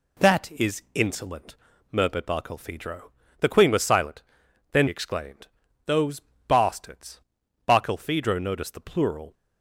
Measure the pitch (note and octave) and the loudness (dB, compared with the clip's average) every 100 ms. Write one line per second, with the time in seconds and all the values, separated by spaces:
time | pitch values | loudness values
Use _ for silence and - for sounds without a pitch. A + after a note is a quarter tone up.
0 | _ _ G3 F3+ - D3+ A2 - _ - | _ _ 4 4 -4 -2 -2 -2 _ -2
1 | G#2+ - G2 E2 - - _ _ _ G#2+ | -2 -2 -10 -12 -14 -20 _ _ _ 0
2 | F#2 F2 - E2 - E2 - E2 E2+ E2+ | 0 -2 -4 -6 -6 -14 -12 -12 -12 -12
3 | - _ _ _ D3 - F3 G#2+ - G2+ | -16 _ _ _ 2 6 6 4 2 2
4 | D2+ - _ _ _ _ _ C#3+ C#3 - | 2 -10 _ _ _ _ _ 0 0 -2
5 | - F2 C#2+ C#2 - _ _ _ - D3+ | -8 -8 -8 -18 -20 _ _ _ -4 -2
6 | D3 D3 _ _ - B2 G#2 - - C2+ | -2 -6 _ _ 2 2 4 -2 -18 -20
7 | - - _ _ _ _ - A#2 - F#2+ | -20 -20 _ _ _ _ 2 2 2 -6
8 | - D#3 A#2 F2+ F#2+ F#2 - - - F3 | -4 -2 -2 -2 -4 -6 -8 -12 -10 -2
9 | B2 D#2 D#2 _ _ _ | -2 -4 -16 _ _ _